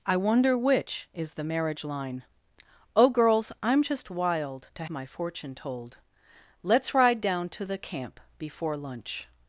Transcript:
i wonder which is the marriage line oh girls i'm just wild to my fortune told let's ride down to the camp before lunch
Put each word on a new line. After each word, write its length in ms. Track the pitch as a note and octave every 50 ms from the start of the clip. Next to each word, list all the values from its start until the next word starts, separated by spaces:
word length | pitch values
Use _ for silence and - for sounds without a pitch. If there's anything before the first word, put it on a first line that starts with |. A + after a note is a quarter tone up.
| _
i 120 | - F#3
wonder 400 | F#3 F#3+ G#3+ A3+ B3 B3+ C4+ B3+
which 500 | A#3+ A#3+ C4+ C#4 - - - - - - _ _
is 220 | F3 D#3+ D#3 -
the 80 | - D3+
marriage 400 | D#3 E3 E3 D#3+ D#3 D#3 D3 -
line 400 | D3 C#3+ C#3 C3+ C3 B2+ C3 - _ _ _ _ _ _ _ - _ _ _ _ _ _
oh 140 | G#3 A#3+ C4+
girls 420 | A#3+ A#3+ A#3 A3+ A3 A3 A3 - - _
i'm 220 | - A3 C4 D4 C#4+
just 260 | - D4 C4 - -
wild 600 | F#3 F3 F3+ F3+ E3+ D#3+ D3 C#3 C3+ C3 - - _
to 100 | - E3 D#3+
my 160 | E3 C#3 C3
fortune 480 | C3+ - - E3+ E3+ E3+ - - C#3 C3+
told 440 | - - C#3+ B2+ B2 A#2+ A#2+ - _ _ _ _ _ _ _ _ - _ _ _ _ -
let's 320 | F3 A3 C4+ - - -
ride 260 | C4+ B3+ B3 A#3+ A3+
down 280 | G#3 G3 F#3 F3 F3 F3
to 160 | - - G3+
the 120 | F#3 G3
camp 420 | F#3+ - - G3+ C#3 B2+ G#2+ _ - - _ _ _
before 360 | D#3 D3+ - - E3+ D#3 D3+
lunch 540 | D3 C#3+ C#3 B2+ A#2+ G#2 - - - - _ _ _ _